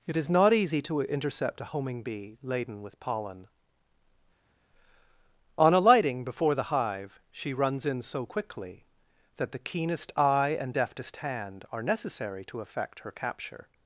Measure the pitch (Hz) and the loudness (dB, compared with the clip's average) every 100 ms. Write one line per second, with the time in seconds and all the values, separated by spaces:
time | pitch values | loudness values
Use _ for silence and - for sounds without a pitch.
0 | - 160 147 180 202 226 185 151 139 151 | -2 -2 2 6 8 6 4 0 0 -2
1 | 131 143 143 - 131 - 110 151 135 123 | 0 -2 -2 -2 -4 -4 -6 -4 -4 -6
2 | 117 107 101 110 131 127 120 104 101 - | -6 -8 -10 -12 -4 -2 -2 -6 -10 -8
3 | - 113 104 92 92 _ _ _ _ _ | -4 -4 -4 -10 -18 _ _ _ _ _
4 | _ _ _ _ _ _ _ _ _ _ | _ _ _ _ _ _ _ _ _ _
5 | _ _ _ _ _ - 156 180 202 247 | _ _ _ _ _ 4 6 8 8 8
6 | 156 127 123 - 156 135 127 143 113 98 | 6 -2 -8 0 2 2 0 0 0 -4
7 | 98 - _ - 143 131 135 135 143 131 | -10 -18 _ -10 -6 0 0 2 -2 -4
8 | - 143 120 214 - - 92 92 _ _ | -4 -6 -4 -6 -6 -10 -10 -12 _ _
9 | _ _ _ - 135 120 - 170 165 170 | _ _ _ -6 -6 -6 -6 -4 -2 -4
10 | - - 143 139 139 151 131 127 120 - | -4 2 4 4 2 0 -2 0 -2 -4
11 | 120 - 147 123 101 95 - 117 120 220 | -12 -8 -6 -6 -8 -12 -8 -4 -2 -2
12 | 196 - 110 95 95 120 104 - 104 - | -4 -6 -6 -6 -10 -10 -8 -6 -6 -8
13 | 107 - 123 - - - - _ | -14 -8 -8 -8 -12 -14 -20 _